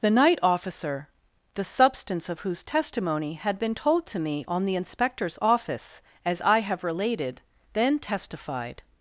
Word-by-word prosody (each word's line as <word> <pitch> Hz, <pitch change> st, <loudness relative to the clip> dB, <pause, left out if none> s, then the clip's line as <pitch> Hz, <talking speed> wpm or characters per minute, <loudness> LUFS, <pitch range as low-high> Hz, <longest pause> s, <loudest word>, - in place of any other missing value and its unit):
The 215 Hz, -, +4 dB
night 280 Hz, +10 st, +7 dB
officer, 175 Hz, -6 st, 0 dB, 0.4 s
the 200 Hz, -, -3 dB
substance 200 Hz, -5 st, +3 dB
of 175 Hz, -2 st, -5 dB
whose 180 Hz, -3 st, -4 dB
testimony 175 Hz, -, -1 dB
had 195 Hz, +4 st, -3 dB
been 225 Hz, 0 st, -1 dB
told 320 Hz, +7 st, +2 dB
to 195 Hz, -, -5 dB
me 150 Hz, -2 st, -3 dB
on 180 Hz, +2 st, -1 dB
the 190 Hz, -1 st, 0 dB
Inspector's 185 Hz, 0 st, -2 dB
office 235 Hz, +2 st, +1 dB, 0.2 s
as 175 Hz, 0 st, -1 dB
I 215 Hz, +2 st, +7 dB
have 195 Hz, -4 st, -3 dB
related, 175 Hz, -, -2 dB, 0.3 s
then 260 Hz, +7 st, +3 dB
testified. 150 Hz, -, -5 dB
190 Hz, 155 wpm, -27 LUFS, 170-230 Hz, 0.4 s, night